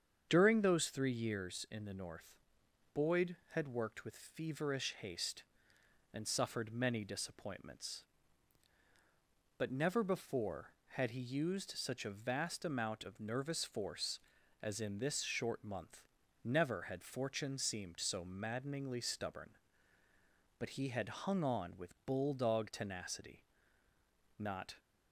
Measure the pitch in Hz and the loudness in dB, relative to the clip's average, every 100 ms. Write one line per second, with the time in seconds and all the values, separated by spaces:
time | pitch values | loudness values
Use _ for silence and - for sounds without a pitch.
0 | _ _ _ 165 208 226 196 170 - 139 | _ _ _ 8 10 8 6 6 4 2
1 | 135 120 113 104 90 - - 107 104 95 | 2 2 0 0 -2 -8 -8 -8 -6 -6
2 | 90 80 - - _ _ _ _ _ - | -6 -8 -14 -20 _ _ _ _ _ 2
3 | 156 175 180 175 - 160 147 120 110 - | 4 4 2 -2 -4 -2 0 0 -2 -4
4 | 113 - - - 160 143 147 135 - - | -10 -10 -14 -6 -6 -2 0 0 -2 -4
5 | 104 85 - - - _ _ - _ _ | -8 -4 -4 -4 -18 _ _ -20 _ _
6 | _ 113 107 - 123 123 110 117 127 117 | _ -6 -2 2 2 0 -4 2 2 2
7 | 98 101 - - 104 92 - 64 - - | -2 -4 -6 -6 -8 -8 -10 -10 -8 -10
8 | - _ _ _ _ _ _ _ _ - | -14 _ _ _ _ _ _ _ _ -20
9 | _ _ _ _ _ _ 127 131 165 233 | _ _ _ _ _ _ -2 2 4 4
10 | 190 185 - 135 104 71 - _ _ - | 2 0 2 2 2 -2 -8 _ _ 0
11 | 123 120 120 135 160 190 - - - 123 | 0 0 -2 0 0 0 -4 -6 -4 -2
12 | 107 101 113 131 170 - 175 131 113 110 | -4 -4 -2 0 -2 -2 0 0 0 -2
13 | - - 107 123 139 160 - - 90 - | -8 -6 -2 0 0 -2 -2 -2 -2 -2
14 | - - - _ _ _ 107 107 107 101 | -4 -6 -10 _ _ _ -4 -2 -4 0
15 | 135 - - - 117 - 104 95 - - | 0 0 0 0 0 -2 -4 -6 -6 -18
16 | - _ _ _ 117 147 151 95 - 92 | -20 _ _ _ 2 4 4 0 -2 -8
17 | - 127 135 - 139 135 - 113 92 85 | -6 -4 -2 -2 -4 0 -2 -2 -6 -4
18 | - 98 90 95 110 123 143 139 135 123 | -2 -2 -4 -4 -2 -2 -4 -4 -2 -2
19 | 120 - 90 - 78 - _ _ _ _ | -2 -2 -4 -6 -14 -18 _ _ _ _
20 | _ _ _ _ _ _ - - 135 120 | _ _ _ _ _ _ -6 -2 -2 0
21 | 104 - - 196 143 113 87 95 87 - | -2 -2 0 2 4 2 0 -8 -10 -8
22 | - 135 143 135 120 110 107 - 104 90 | 0 2 2 4 4 4 2 -4 -4 -4
23 | - - - - _ _ _ _ _ _ | -6 -8 -10 -18 _ _ _ _ _ _
24 | _ _ _ - 104 95 92 - _ _ | _ _ _ -6 -4 -2 -6 -14 _ _
25 | _ | _